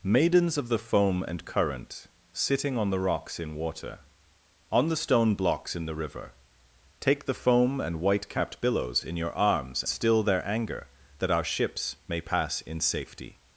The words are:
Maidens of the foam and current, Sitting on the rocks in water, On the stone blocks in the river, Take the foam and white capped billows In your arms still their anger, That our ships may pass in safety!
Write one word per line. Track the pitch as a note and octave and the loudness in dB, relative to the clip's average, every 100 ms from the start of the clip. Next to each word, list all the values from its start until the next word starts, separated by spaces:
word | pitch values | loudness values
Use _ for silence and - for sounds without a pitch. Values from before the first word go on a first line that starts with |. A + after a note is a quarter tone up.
Maidens | F#2+ A#2 E3 F3 E3+ D3 | 4 4 6 6 4 -2
of | A#2+ | 0
the | A2+ | -2
foam | - G2+ G2 F2+ - | 2 4 4 2 -2
and | E2+ | -6
current, | - G#2 D#2+ C2 A1 - - _ _ | -2 0 0 -2 -10 -16 -18 _ _
Sitting | - - C#3 C#3+ | -6 -2 -2 0
on | B2 G2+ | 0 0
the | F#2+ | 0
rocks | F#2+ D#2+ - - | 0 0 -4 -8
in | D#2 | -6
water, | D2+ D#2+ - A#1+ G#1 - _ _ _ _ _ _ | -4 -4 -6 -12 -12 -20 _ _ _ _ _ _
On | A#2 D#3 | 0 2
the | |
stone | D#3 - A#2+ A2+ | -2 2 4 4
blocks | G2 F2+ D2+ - | 2 0 0 -4
in | F2 | -6
the | D#2+ | -6
river, | D#2 D2+ B1 G1+ - _ _ _ _ _ _ | -4 -6 -8 -14 -18 _ _ _ _ _ _
Take | - C3+ - | 0 0 0
the | |
foam | B2 - B2 B2 C#3 | 0 4 4 4 0
and | E2 E2 | -4 0
white | F#2 G2+ - | 2 0 -2
capped | - F2 - | -4 -4 -2
billows | B2 G2+ B1 - | -2 0 -2 -4
In | - | -4
your | E2+ E2 | -4 -4
arms | - G#2 E2+ C2 - - | 0 2 2 -2 -6 -6
still | - A2+ A2+ | -2 2 4
their | G#2 F#2 - | 4 0 0
anger, | A2 A2+ B1 - _ - - | -4 -4 -8 -12 _ -20 -4
That | F2+ | 0
our | E2+ | 2
ships | E2+ - A#2 - - - - | 0 -2 -2 -2 -10 -10 -6
may | E2+ | -6
pass | - F2+ D#2 - | 0 0 0 -6
in | - D#2+ | -6 -4
safety! | - D#2 C#2 - A#1 - _ | -2 -4 -6 -12 -16 -16 _